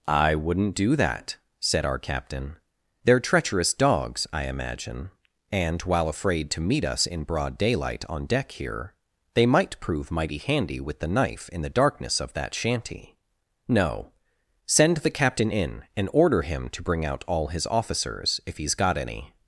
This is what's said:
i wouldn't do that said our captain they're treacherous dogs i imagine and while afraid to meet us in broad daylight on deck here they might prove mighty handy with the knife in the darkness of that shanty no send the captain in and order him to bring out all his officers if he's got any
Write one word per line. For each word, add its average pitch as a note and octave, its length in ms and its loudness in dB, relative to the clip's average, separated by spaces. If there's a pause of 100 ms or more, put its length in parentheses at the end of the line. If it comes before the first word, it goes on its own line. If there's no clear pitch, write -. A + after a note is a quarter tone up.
i D2+ 280 4
wouldn't F2 400 0
do G#2+ 200 2
that C#2+ 420 -2 (220)
said D#2 260 0
our C2+ 140 0
captain C2+ 580 -6 (460)
they're B2 160 6
treacherous A2+ 540 2
dogs D#2 600 2
i C#2+ 120 -2
imagine B1+ 680 -6 (400)
and E2+ 320 0
while F2 260 2
afraid D#2+ 420 -2
to - 100 -4
meet G2+ 240 0
us B1+ 200 0
in E2 180 -6
broad C#2+ 340 -2
daylight D2+ 520 -2
on D2 160 -6
deck B2+ 280 -2
here A#1 420 -8 (400)
they A#2 100 8
might D3+ 340 2
prove D2 320 -4
mighty D#2+ 280 -2
handy F#2+ 400 -2
with C#2+ 200 -8
the D#2 80 -4
knife G#2+ 420 -2
in E2+ 120 -6
the D2 80 -4
darkness A#2+ 500 0
of - 140 -6
that C2+ 200 -4
shanty - 640 -4 (500)
no D#2 440 2 (540)
send D#3+ 320 6
the D#3 140 0
captain B2 400 2
in D2 340 -2 (140)
and G2 160 0
order C#3+ 300 6
him C2+ 280 -4
to - 120 -12
bring E2 220 0
out C#2 220 -4
all D#2+ 220 0
his E2 180 -4
officers - 800 -2
if - 100 -10
he's D2 180 -4
got F2+ 220 2
any A1+ 360 -8 (140)